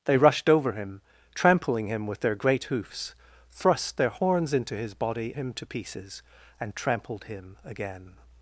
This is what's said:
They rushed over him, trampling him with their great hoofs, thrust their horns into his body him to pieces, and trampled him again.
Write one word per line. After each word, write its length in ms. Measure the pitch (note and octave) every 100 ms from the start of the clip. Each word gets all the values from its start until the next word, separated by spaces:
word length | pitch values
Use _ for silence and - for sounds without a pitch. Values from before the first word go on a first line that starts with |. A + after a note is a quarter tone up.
They 120 | - C3+
rushed 320 | C#3+ - -
over 220 | D#3 C3
him, 300 | G#2 G2+ G2 _ _ _
trampling 520 | - F3+ F3+ - A2+ G#2
him 200 | A2 G#2+
with 140 | G2+
their 140 | A#2
great 300 | G#2 C3 C3
hoofs, 500 | - B2+ F#2 - - - - - _
thrust 460 | - F#3 D#3 - -
their 120 | B2+
horns 440 | - F#3 F3+ D#3
into 220 | C#3 A#2
his 180 | G#2 A2+
body 400 | G2+ A2+ A2+ A2+
him 200 | D3 B2+
to 100 | A2+
pieces, 600 | - B2+ G2 - F#2+ - _ - - _
and 160 | A2 -
trampled 480 | - A#2 - G#2+
him 320 | - G2+ F#2+ F#2+
again. 460 | - G#2+ G2+ F#2+ F#2 F#2 - -